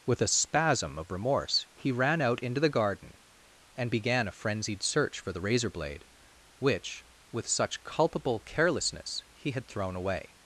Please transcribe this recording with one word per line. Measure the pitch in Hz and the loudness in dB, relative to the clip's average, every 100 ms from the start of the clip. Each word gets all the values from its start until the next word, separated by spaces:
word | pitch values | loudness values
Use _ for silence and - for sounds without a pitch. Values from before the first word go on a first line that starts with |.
With | - 120 | 0 2
a | 107 | 2
spasm | - - 151 160 135 82 73 | 2 2 2 4 2 0 -8
of | - | -6
remorse | 92 117 131 71 - - | -4 0 0 2 -2 -2
he | - 139 | -4 -2
ran | 123 131 165 | 2 2 4
out | 127 123 | 2 2
into | 123 123 | 0 2
the | 156 | 2
garden | 131 104 95 - - - - - - - | 4 2 0 -10 -20 -20 -20 -20 -20 -16
and | - 120 | -6 0
began | 117 113 123 104 | 0 2 2 0
a | |
frenzied | - 110 107 107 101 | -2 -4 -2 -4 -2
search | - 151 135 - | 0 0 0 -2
for | - | -6
the | 87 | -4
razor | 98 120 110 | 2 2 2
blade | 87 73 71 - - - - - - | -4 -8 -8 -14 -20 -20 -20 -20 -2
which | 131 95 - - - - - | 0 0 -4 -12 -16 -20 -8
with | 120 - | -6 -2
such | - 110 - | 0 0 -2
culpable | - - 165 165 143 110 | -6 2 2 2 -2 -2
carelessness | - - 170 120 - 82 - - - | -2 0 2 2 -2 -4 -10 -10 -12
he | - 151 | -8 -6
had | 131 - | -6 -6
thrown | 104 95 | -4 -4
away. | 92 92 92 - - | -2 -2 -2 -6 -20